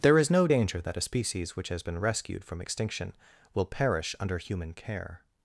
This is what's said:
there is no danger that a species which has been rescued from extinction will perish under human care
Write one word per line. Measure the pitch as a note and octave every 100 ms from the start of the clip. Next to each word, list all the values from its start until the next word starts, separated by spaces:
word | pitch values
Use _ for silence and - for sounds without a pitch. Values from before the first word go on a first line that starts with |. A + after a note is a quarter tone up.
there | D3 D#3
is | D3
no | F3+
danger | F3 C3+ G2+ F2
that | F2+ F2
a |
species | - B2 A2+ F#2+ E2+ -
which | -
has | F2
been | - E2+
rescued | G#2+ A2 - F2+
from | - E2+
extinction | - - G#2+ - G#2+ - _ _ _
will | G2
perish | F#2 - C3+ E2+ D#2+ -
under | F#2+ F2+
human | - F#2+ E2
care | - - G2+ F2 E2+ _ _